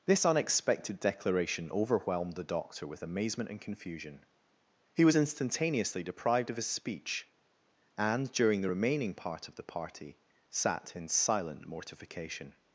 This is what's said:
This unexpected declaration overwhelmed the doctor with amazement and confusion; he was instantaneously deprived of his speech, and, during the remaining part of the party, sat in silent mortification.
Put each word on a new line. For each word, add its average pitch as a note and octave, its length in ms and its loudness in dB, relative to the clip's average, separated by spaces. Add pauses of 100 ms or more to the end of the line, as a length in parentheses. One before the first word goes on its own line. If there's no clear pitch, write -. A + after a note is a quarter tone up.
This F#3+ 180 4
unexpected C#3+ 720 2
declaration F#2 680 0
overwhelmed F#2+ 680 0
the F2+ 80 -6
doctor E2 440 -4
with D2+ 160 -8
amazement G#2 480 -4
and G#2 100 -12
confusion; D#2 640 -10 (720)
he E3 100 8
was D#3 100 10
instantaneously C#3+ 920 2
deprived A#2+ 460 2
of A#2 60 -4
his A#2 120 -2
speech, - 600 -6 (720)
and, A#2 340 0
during G#2+ 300 4
the F#2+ 80 2
remaining G#2+ 480 0
part E2 340 -8
of - 80 -16
the - 80 -12
party, - 560 -10 (300)
sat - 460 -2
in E2 120 -8
silent E2+ 580 0
mortification. D#2+ 920 -10 (180)